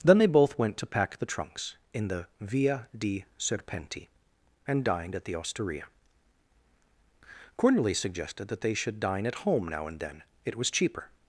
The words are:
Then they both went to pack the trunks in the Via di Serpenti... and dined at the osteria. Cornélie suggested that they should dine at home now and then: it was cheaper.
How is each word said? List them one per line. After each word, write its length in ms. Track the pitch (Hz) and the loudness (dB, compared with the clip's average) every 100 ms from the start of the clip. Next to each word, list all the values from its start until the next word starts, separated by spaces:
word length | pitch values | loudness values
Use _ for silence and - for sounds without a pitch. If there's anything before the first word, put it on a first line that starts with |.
Then 160 | 156 202 | 8 8
they 80 | 214 | 8
both 320 | 147 143 - | 8 6 4
went 200 | 110 - | -2 -2
to 80 | - | -4
pack 320 | 104 98 - | 0 0 -2
the 80 | - | -6
trunks 500 | - 78 - - - _ | -6 -6 -10 -12 -14 _
in 140 | 117 104 | -6 -4
the 180 | 92 - _ | -4 -8 _
Via 480 | 101 131 139 135 117 113 | -4 0 0 0 -8 -4
di 280 | 107 98 - _ | -4 -4 -8 _
Serpenti... 680 | - 107 - 92 73 - - _ _ _ _ _ - | -4 -4 -6 -10 -10 -14 -14 _ _ _ _ _ -2
and 180 | 139 | 0
dined 300 | 123 85 87 95 | 2 0 -2 -8
at 100 | - | -6
the 100 | 85 | -6
osteria. 480 | - - 101 73 - _ _ _ _ _ _ _ _ _ _ _ _ _ - - - - | -6 -4 -4 -4 -10 _ _ _ _ _ _ _ _ _ _ _ _ _ -20 -20 -16 2
Cornélie 380 | 247 254 107 90 | 4 6 4 0
suggested 520 | 104 87 78 - 101 | -2 -4 -8 -10 -8
that 140 | 107 | -4
they 120 | 113 | -2
should 260 | 104 - 107 | -2 -4 -2
dine 260 | 104 95 113 | -2 0 -2
at 180 | - | -2
home 240 | 208 147 85 | 0 0 0
now 180 | 78 78 | -6 -6
and 140 | 80 | -6
then: 220 | 78 76 - _ - | -10 -10 -20 _ -8
it 100 | 110 | -4
was 140 | 123 | -4
cheaper. 400 | - 180 - - _ | 0 -2 -2 -16 _